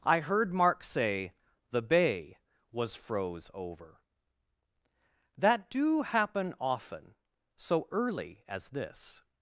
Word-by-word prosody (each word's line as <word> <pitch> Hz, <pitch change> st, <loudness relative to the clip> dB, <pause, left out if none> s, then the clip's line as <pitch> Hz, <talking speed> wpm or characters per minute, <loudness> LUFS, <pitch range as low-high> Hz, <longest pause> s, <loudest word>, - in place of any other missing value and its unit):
I 165 Hz, -, +6 dB
heard 195 Hz, +4 st, +1 dB
Mark 180 Hz, -1 st, +4 dB
say 95 Hz, -3 st, -1 dB, 0.4 s
the 120 Hz, 0 st, 0 dB
bay 165 Hz, +9 st, +3 dB, 0.3 s
was 115 Hz, -1 st, -3 dB
froze 90 Hz, -4 st, -5 dB
over. 90 Hz, -4 st, -12 dB, 1.4 s
That 205 Hz, 0 st, +4 dB
do 305 Hz, +3 st, +2 dB
happen 205 Hz, -, +1 dB
often, 130 Hz, -2 st, -4 dB, 0.4 s
so 165 Hz, -2 st, -1 dB
early 240 Hz, +5 st, -3 dB
as -, -, -8 dB
this." -, -, -9 dB
170 Hz, 110 wpm, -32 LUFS, -, 1.4 s, I